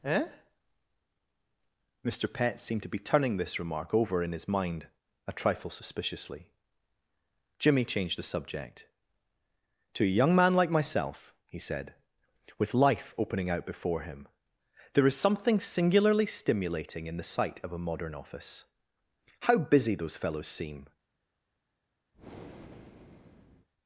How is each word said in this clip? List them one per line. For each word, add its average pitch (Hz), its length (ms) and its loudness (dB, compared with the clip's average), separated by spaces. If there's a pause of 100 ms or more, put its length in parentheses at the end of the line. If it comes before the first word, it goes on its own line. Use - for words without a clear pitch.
"Eh?" 175 260 0 (1700)
Mister 113 240 -2
Pett 120 320 -2
seemed 110 220 0
to 98 80 -12
be 101 80 -6
turning 131 400 2
this 90 220 -4
remark 80 340 -4
over 104 300 2
in 85 80 -4
his 82 160 -4
mind 90 400 -2 (400)
a 98 60 -8
trifle - 360 -2
suspiciously. - 800 -8 (1080)
Jimmy 139 260 2
changed 92 320 -2
the 87 60 -6
subject. - 640 -6 (1040)
"To - 100 0
a 95 140 2
young 151 180 6
man 180 200 6
like 180 160 4
myself," 104 640 -2 (160)
he 85 80 -10
said, 69 340 -4 (640)
"with 104 160 -2
life 127 440 2
opening 95 320 -2
out 85 180 -4
before 87 340 -4
him, 71 260 -12 (680)
there 135 120 4
is 135 100 6
something 208 440 2
singularly 202 680 4
stimulating 85 800 0
in 82 120 -6
the 85 140 0
sight 95 320 0
of 87 80 -8
a 85 80 -6
modern 82 360 -6
office. - 480 -10 (800)
How 240 180 4
busy 127 340 4
those 82 240 -6
fellows 78 300 -4
seem!" 73 440 -4 (3000)